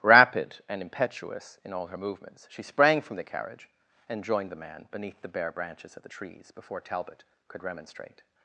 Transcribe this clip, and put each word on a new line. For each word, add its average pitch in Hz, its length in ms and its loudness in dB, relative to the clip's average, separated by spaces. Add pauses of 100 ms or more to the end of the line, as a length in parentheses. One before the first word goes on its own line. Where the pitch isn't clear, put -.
Rapid 117 640 8
and 98 140 -8
impetuous - 800 -6
in 98 100 -12
all 90 140 -6
her 90 100 -12
movements, 95 540 -10
she - 140 -12
sprang 147 380 6
from - 160 -10
the 87 60 -6
carriage, - 460 -10 (380)
and 107 160 -6
joined 101 260 -2
the 87 60 -10
man 78 360 -14
beneath 104 300 -10
the - 60 -12
bare 85 240 -4
branches 85 460 -10
of - 80 -16
the - 60 -20
trees - 440 -14
before - 300 -10
Talbot 87 420 -8 (240)
could - 160 -14
remonstrate. - 580 -10 (220)